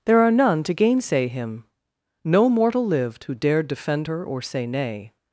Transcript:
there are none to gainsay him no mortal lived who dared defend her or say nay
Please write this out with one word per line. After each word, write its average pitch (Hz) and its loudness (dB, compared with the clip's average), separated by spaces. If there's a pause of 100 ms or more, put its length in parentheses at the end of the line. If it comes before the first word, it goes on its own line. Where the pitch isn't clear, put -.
there 226 6
are 226 4
none 226 2
to 180 -2
gainsay 214 0
him 117 -10 (580)
no 196 4
mortal 233 2
lived 131 -2
who 135 -6
dared 151 0
defend 151 -4
her 160 -8
or 131 -6
say 123 -6
nay 117 -6 (200)